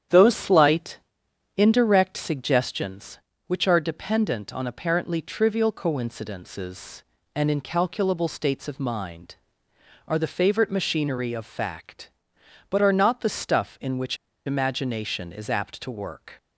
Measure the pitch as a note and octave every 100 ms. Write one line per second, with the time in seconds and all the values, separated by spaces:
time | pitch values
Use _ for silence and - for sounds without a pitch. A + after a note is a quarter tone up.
0 | _ F3+ A3 A3+ - F3+ D3 D#3+ - -
1 | _ _ _ _ _ - G#3+ A#3 A#3 G3
2 | F#3+ - - C#3+ - B2+ - - G#2 G2
3 | - - _ _ _ F3+ G3 E3+ D#3+ -
4 | - A3 G3 A2+ G#2 B2+ B2+ - F3 E3+
5 | - E3+ - - A3 A3 A3 G#3+ F3 C#3+
6 | A#2+ - G#2 F#2+ F2+ - F#2 F#2 - -
7 | _ _ _ D3+ D3 D3 - F3 F3+ -
8 | F#3+ F3 E3+ - C#3+ C3+ - C3+ C3 A2+
9 | F#2 E2+ F2 - _ _ _ _ _ -
10 | - D#3+ D#3 - F#3 G3+ A3 F#3+ - D#3
11 | C#3+ B2+ B2 A#2 G#2+ - G#2 D#2+ - -
12 | - _ _ _ _ - _ G3+ G3+ F#3+
13 | G3+ B3 A3 - - C3+ G2+ - C3+ B2+
14 | B2+ - _ _ - C#3 C3 C3 C3 A2+
15 | G#2+ - F2 F#2+ G#2+ G#2 G2+ - - G#2+
16 | F#2+ D2+ - - _